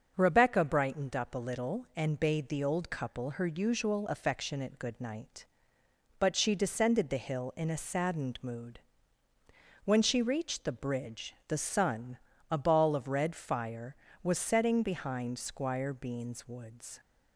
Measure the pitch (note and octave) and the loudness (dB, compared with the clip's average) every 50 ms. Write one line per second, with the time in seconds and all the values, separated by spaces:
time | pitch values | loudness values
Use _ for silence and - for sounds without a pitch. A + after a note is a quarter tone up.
0 | _ _ _ - F#3 F3+ D#3 A#3 A#3+ B3 - G3 E3 C3+ - D3 C#3 C3+ C3 D3+ | _ _ _ 4 4 6 8 8 6 8 6 2 2 4 4 2 2 2 -2 -6
1 | C#3+ C3 - C3 A#2+ - - B2+ A#2 B2 B2 - B2+ B2+ F3 B3 B3 _ _ E3+ | -6 -4 -2 -4 -4 -2 -4 -6 -4 -4 -4 -4 -4 -4 -4 -6 -8 _ _ -2
2 | D#3 D#3 D3+ - E3 D#3 D#3 D3+ C#3 - D#3+ C#3 C#3 C#3 D#3 F3 E3 - - - | 0 0 2 2 2 2 2 0 0 -2 -2 0 2 2 0 0 -2 -4 -6 -6
3 | B2+ A#2 _ B2 A#2+ C#3 C#3+ - F#3 F3 D3+ E3+ G3 A3+ A#3+ - - G#3+ G#3 G#3 | -6 -6 _ -6 -6 -6 -2 -2 -2 -2 0 0 0 0 0 0 0 0 0 -2
4 | G#3 - - - - D3 B2+ - - - D3 C#3 C3 - - - - B2 A2+ - | -2 -4 -6 -2 -2 -2 -2 -2 -6 -6 -4 -4 -6 -6 -8 -6 -6 -6 -6 -6
5 | B2 A#2 G#2+ A2 - - _ - - _ _ _ _ _ _ _ _ _ _ _ | -8 -8 -8 -10 -12 -14 _ -20 -20 _ _ _ _ _ _ _ _ _ _ _
6 | _ _ _ _ G3 F#3+ F3+ - - A3 G#3 F3 G3+ F3+ - - A3 A#3 A#3 A3 | _ _ _ _ 2 2 4 2 2 2 4 2 2 0 2 2 4 4 6 4
7 | F3 C3 C#3+ B2 - - C3+ B2+ B2 B2+ - - E3 D#3+ D#3+ D3 - - - F3+ | 2 2 -2 -6 -4 -4 -4 -4 -4 -6 -4 -2 -2 -2 -2 -2 -4 -4 -2 0
8 | F3+ F3+ F3 D#3 C#3 B2+ A#2+ - - B2+ A#2+ A#2 A#2 A#2+ A#2 - _ _ _ _ | 0 0 0 0 -2 -2 -4 -6 -8 -8 -8 -8 -10 -12 -16 -18 _ _ _ _
9 | _ _ _ _ _ _ _ _ _ _ _ - - - - - - F#3+ G#3 A3 | _ _ _ _ _ _ _ _ _ _ _ -20 -20 -20 -20 -8 2 4 4 4
10 | G#3+ - - B3 A#3 A#3 C4+ D#4+ E4+ - - - _ D#3 B2+ - - C#3 C#3 B2+ | 4 4 2 2 2 2 0 0 -2 -4 -8 -6 _ -6 -6 -4 -4 -2 -2 -2
11 | B2+ A#2 A2 - - - - _ _ - D#3 D3 - - - G#3 F#3+ D#3 A2+ A2 | -4 -8 -12 -12 -14 -14 -16 _ _ -4 -4 -2 -2 -2 2 2 2 2 0 -2
12 | A#2+ B2 B2 - _ _ _ _ _ _ E3 D3 C3 E3+ D#3+ D#3 D#3+ D#3 D3 C#3 | -6 -12 -14 -16 _ _ _ _ _ _ -4 0 4 4 6 6 6 4 2 0
13 | A#2 C3+ C3+ C#3 D3 E3 E3 - - - D3 A#2+ A#2 A2+ A2+ A2+ A#2 B2+ - _ | -2 -2 0 0 0 0 -2 -8 -4 -4 -2 -2 -2 -6 -6 -8 -10 -12 -12 _
14 | _ - - _ - F3 F3+ - - - A3 A3+ A3+ A#3 A#3 A#3 A3 G3+ F3+ - | _ -20 -20 _ -2 0 0 0 0 2 2 4 4 4 2 2 2 0 -2 -4
15 | - C#3+ B2+ B2 B2 A#2+ B2 - - - - - C#3 C3 B2+ C3 C3+ C#3 C#3 B2 | -4 -4 -4 -2 -4 -4 -6 -6 -8 -10 -8 -4 -4 -2 -2 -2 -2 -4 -6 -6
16 | - B2 A#2+ A#2+ A#2 A#2+ A#2+ - - - A#2+ B2 A#2+ A2+ A2+ A#2+ - - - - | -6 -6 -6 -6 -6 -8 -8 -10 -12 -14 -14 -12 -12 -16 -16 -16 -16 -16 -16 -16
17 | _ _ _ _ _ _ _ | _ _ _ _ _ _ _